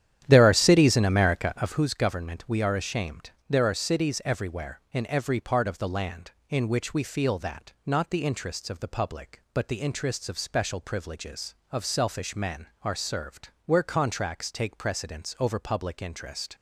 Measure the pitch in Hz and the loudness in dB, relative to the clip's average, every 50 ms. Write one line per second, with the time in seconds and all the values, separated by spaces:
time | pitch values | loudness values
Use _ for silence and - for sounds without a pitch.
0 | _ _ _ _ - - 135 123 120 107 98 - - - 175 165 156 127 - 123 | _ _ _ _ 6 10 10 12 12 10 10 8 6 8 8 8 8 8 6 6
1 | 104 95 95 101 98 90 85 - - 90 - - - - - - 151 135 - - | 4 4 6 6 6 4 4 2 -2 -4 -2 -2 -6 -4 0 -2 -2 -2 0 -2
2 | 123 101 90 87 85 82 87 - - - 117 110 107 98 98 98 - - - 117 | -2 -2 -2 -4 -8 -8 -10 -10 -6 -4 -2 0 0 0 0 -2 -4 -4 -4 -6
3 | 95 80 78 80 - - _ _ _ _ 139 135 123 110 - - - - 170 160 | -6 -6 -10 -14 -18 -20 _ _ _ _ 2 4 4 2 2 0 0 0 0 0
4 | 165 151 131 - - 139 120 - 104 90 82 85 78 69 69 - _ _ - 131 | 0 -2 -2 -4 -2 -4 -4 -2 -4 -6 -4 -6 -8 -8 -12 -16 _ _ -6 -6
5 | 117 - 135 147 123 - 131 113 _ - 127 123 113 101 87 - 107 92 90 98 | -4 -2 -4 -4 0 0 -2 -2 _ 0 0 0 0 0 -4 -4 -4 -4 -2 -4
6 | 98 90 85 85 85 - _ _ _ _ 147 139 120 107 120 120 - - - 156 | -4 -4 -8 -12 -18 -20 _ _ _ _ -2 -2 0 0 0 -2 -2 -2 -4 -4
7 | 139 - - 147 139 131 104 87 101 85 71 - _ - _ _ _ 139 139 151 | -4 -4 -4 -2 0 0 -2 -2 -4 -8 -10 -10 _ -20 _ _ _ -2 -2 -2
8 | 170 _ - 170 143 147 120 - - 92 82 - - - 98 - - - - - | 0 _ -4 -2 -2 -2 -4 -4 -6 -10 -10 -10 -10 -10 -8 -8 -10 -8 -4 -4
9 | 104 - 80 76 82 _ - _ _ _ _ 127 120 - 123 104 139 147 131 - | -4 -4 -4 -14 -14 _ -20 _ _ _ _ -4 -4 -4 -6 -4 -4 -6 -4 -4
10 | - 135 120 - - - 92 - - - - 123 101 - - 90 - - 117 98 | -4 -4 -4 -6 -8 -8 -8 -8 -10 -2 -2 -2 -2 -2 -6 -8 -8 -6 -6 -6
11 | - 87 80 - - 78 73 - - - - _ _ _ - 123 - - - 151 | -6 -8 -12 -12 -12 -14 -12 -12 -12 -12 -14 _ _ _ -8 -6 -6 -4 -2 0
12 | 123 107 - 104 90 - - 104 101 92 78 71 78 - _ _ - 107 92 - | -2 -2 -2 -6 -10 -8 -6 -4 -4 -4 -6 -8 -14 -20 _ _ -6 -6 -4 -4
13 | - - - 90 73 69 - - - - _ _ _ - 156 175 170 - - 165 | -4 -4 -6 -6 -6 -10 -16 -20 -20 -20 _ _ _ 0 0 2 2 0 0 0
14 | 147 120 - - 107 87 82 _ - - - - 117 101 - _ - 110 95 - | 0 0 -2 -4 -4 -4 -4 _ -10 -10 -4 -4 -6 -6 -6 _ -6 -4 -4 -4
15 | - 85 82 78 - - - - 131 117 110 101 _ - 113 98 90 87 85 - | -8 -8 -12 -12 -10 -12 -4 -2 -2 -2 -2 -4 _ -4 -4 -4 -4 -6 -8 -6
16 | 98 87 80 - - 65 67 - - - - _ | -10 -10 -10 -10 -12 -12 -10 -10 -10 -12 -12 _